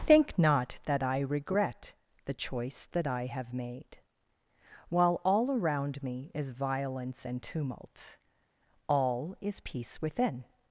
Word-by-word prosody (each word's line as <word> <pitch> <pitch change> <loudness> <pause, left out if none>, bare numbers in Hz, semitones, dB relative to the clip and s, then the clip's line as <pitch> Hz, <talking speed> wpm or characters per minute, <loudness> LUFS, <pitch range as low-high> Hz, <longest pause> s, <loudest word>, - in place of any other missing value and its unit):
Think 305 -6 +8
not 145 -7 +4
that 140 -2 +1
I 130 +1 +1
regret 145 - -1 0.3
the - - -3
choice 125 +2 -2
that 170 -3 0
I 125 -2 -1
have 125 -1 -7
made. 125 0 -8 0.9
While 175 0 +4
all 210 +8 +4
around 145 - 0
me 130 +2 -6
is 145 -3 -4
violence 130 -1 -3
and 125 0 -5
tumult, 140 -6 -7 0.7
all 140 +4 +2
is 205 0 -4
peace 120 -3 -5
within. 155 - 0
140 Hz, 130 wpm, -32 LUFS, 125-165 Hz, 0.9 s, Think